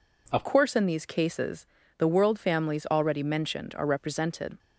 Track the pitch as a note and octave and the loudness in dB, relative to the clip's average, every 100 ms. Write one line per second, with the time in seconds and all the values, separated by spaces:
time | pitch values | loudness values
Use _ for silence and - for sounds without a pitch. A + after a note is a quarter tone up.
0 | _ _ _ F3 - C#4 C#4+ A#3+ G3 D#3+ | _ _ _ -4 4 4 4 2 0 -2
1 | - - E3 - B2 - - _ _ _ | -4 -2 -2 -2 -6 -6 -16 _ _ _
2 | D#3+ F3 G#3 G#3+ F#3+ D#3+ D#3+ D3+ - D#3 | 2 4 4 2 0 0 0 -4 0 2
3 | D#3 D3 C#3+ D3+ D#3 - - - D3 C#3 | 2 0 -2 -2 -2 -6 -8 -4 -2 0
4 | D#3 D3 E3 - - - _ | -2 -2 -4 -4 -10 -12 _